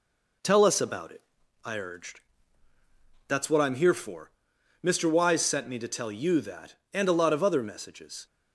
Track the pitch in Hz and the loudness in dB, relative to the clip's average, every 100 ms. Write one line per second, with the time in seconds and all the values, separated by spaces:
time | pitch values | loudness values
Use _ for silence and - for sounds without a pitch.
0 | _ _ _ _ - 208 202 - 113 98 | _ _ _ _ 2 6 6 2 -4 -6
1 | 82 - _ _ _ _ 117 107 92 87 | -12 -20 _ _ _ _ -10 -8 -10 -12
2 | - - _ _ _ _ _ _ _ _ | -18 -20 _ _ _ _ _ _ _ _
3 | _ _ _ 135 - 151 143 127 175 165 | _ _ _ -6 2 2 2 2 2 2
4 | - 85 78 _ _ _ _ _ 175 170 | -6 -14 -18 _ _ _ _ _ -2 0
5 | 170 160 175 165 - 143 123 123 110 - | 2 4 4 2 0 -4 -6 -10 -8 -8
6 | 117 104 165 165 101 85 80 - _ 185 | -8 -4 0 0 -2 -14 -20 -20 _ -2
7 | 190 170 165 151 196 160 107 90 - - | 2 4 2 2 2 0 -4 -12 -16 -18
8 | 78 - - _ _ | -18 -18 -18 _ _